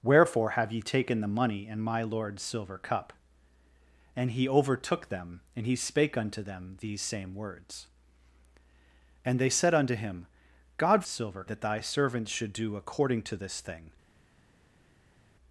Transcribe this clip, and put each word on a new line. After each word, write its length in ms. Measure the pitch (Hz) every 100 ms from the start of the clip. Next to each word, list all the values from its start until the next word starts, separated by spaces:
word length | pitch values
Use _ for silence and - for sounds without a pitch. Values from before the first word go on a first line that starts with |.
Wherefore 480 | 117 147 170 117 110
have 200 | - 110
ye 100 | 113
taken 400 | - 135 123 113
the 60 | 104
money 400 | 107 123 101 107
and 140 | 107
my 200 | 113 113
lord's 380 | 113 110 107 101
silver 380 | - 117 95 95
cup?" 340 | - 110 - - _ _ _ _ _ _ _ _ _
And 160 | 127 127
he 180 | 120 127
overtook 600 | 135 135 127 - - -
them, 320 | 95 87 87 _
and 100 | -
he 100 | 117
spake 420 | 123 - 151 147 127
unto 240 | 107 104
them 360 | 101 92 90 95
these 220 | 110 104
same 340 | - 107 95 95
words. 500 | 107 82 - - - _ _ _ _ _ _ _ _ _ _ _ _ _
And 140 | 123 123
they 120 | 131
said 240 | - 175
unto 200 | 160 131
him, 340 | 117 110 92 87 _ _ _ _ -
"God 260 | 160 208 -
silver 380 | - 110 98 95
that 140 | 107
thy 180 | 107 107
servants 520 | - - 139 120 107
should 220 | - 110
do 220 | 101 113 104
according 460 | - - 139 117
to 120 | - 98
this 260 | 95 -
thing! 300 | - 82 80 - _ _ _ _ _ _ _ _ _ _ _ _ _ _ _